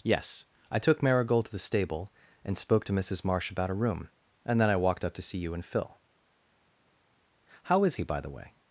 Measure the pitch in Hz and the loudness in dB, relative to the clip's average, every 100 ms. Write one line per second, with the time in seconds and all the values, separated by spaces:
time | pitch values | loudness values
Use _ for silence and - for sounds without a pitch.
0 | 117 87 - - - _ _ - - 156 | 2 0 0 -8 -10 _ _ 0 2 4
1 | 135 127 117 117 110 101 - 107 92 80 | 4 2 4 0 0 -8 -2 0 0 -4
2 | 95 _ _ _ - 95 - 110 - 98 | -8 _ _ _ -8 -6 2 0 2 -2
3 | 92 92 95 92 - 92 92 95 117 82 | -2 -4 0 -2 -2 -4 -4 -2 -2 -2
4 | 80 _ _ _ - 117 107 95 92 90 | -8 _ _ _ -2 4 4 4 2 0
5 | 87 - - 92 85 85 - 107 - - | -4 -6 -8 -6 -6 -6 -4 -4 -4 -14
6 | _ _ _ _ _ _ _ _ _ _ | _ _ _ _ _ _ _ _ _ _
7 | _ _ _ _ _ - - 185 196 - | _ _ _ _ _ -20 0 4 4 0
8 | 80 73 69 64 - _ _ | -4 -4 -6 -12 -18 _ _